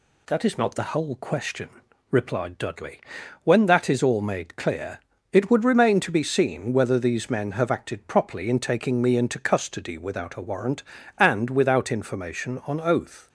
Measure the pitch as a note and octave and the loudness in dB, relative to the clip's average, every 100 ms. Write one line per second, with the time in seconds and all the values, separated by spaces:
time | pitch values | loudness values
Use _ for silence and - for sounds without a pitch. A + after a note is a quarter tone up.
0 | _ _ - D#3+ A3+ - A2+ - A2+ D3+ | _ _ -6 0 0 0 -2 -2 -4 -4
1 | D#3 A#2+ - C#3+ - - - - _ _ | -4 -8 -6 -6 -6 -10 -12 -16 _ _
2 | _ B2+ A#2+ G2+ F2+ F2+ F#2+ - D2 - | _ 0 0 -6 -6 -6 -8 -8 -14 -16
3 | - - - - - G3 G3+ F3 - C3 | -18 -18 -18 -4 4 6 8 4 4 2
4 | C3 A2 G#2 F#2+ E2+ - - F2+ D#2+ - | 2 2 -2 -6 -8 -4 -4 -2 -8 -12
5 | _ _ _ F#3 G3 A#3+ A#3+ A#3+ A#3 G3 | _ _ _ 2 4 2 4 4 4 4
6 | - E3 C#3 - C3+ E2+ G#2 B2+ B2 B2+ | 2 -2 0 0 0 -2 0 2 4 4
7 | B2 A#2 - A2+ G#2 G2 A#2+ B2 - A2+ | 2 0 -2 -4 -4 -2 -2 -2 -4 -12
8 | - G3+ - F#2 G2 B2 - A#2+ - B2 | 0 0 0 -6 -2 -2 0 -4 -2 0
9 | B2 A#2+ A#2+ - - - - - F2 E2 | 2 2 0 -4 -2 -2 -2 -10 -12 -10
10 | F2+ F#2+ E2+ - F#2 F#2+ A#2 C#3 - - | -8 -8 -10 -10 -8 -6 -4 -6 -8 -20
11 | - - F#3 G#2+ A#2+ C3 C3 C3 - A2+ | -20 2 2 2 0 2 4 2 0 -6
12 | - G2 F2 - B2+ B2 - D3+ E3 E3 | -6 -8 -8 -8 -8 -8 -6 -4 0 0
13 | - - - | -2 -20 -20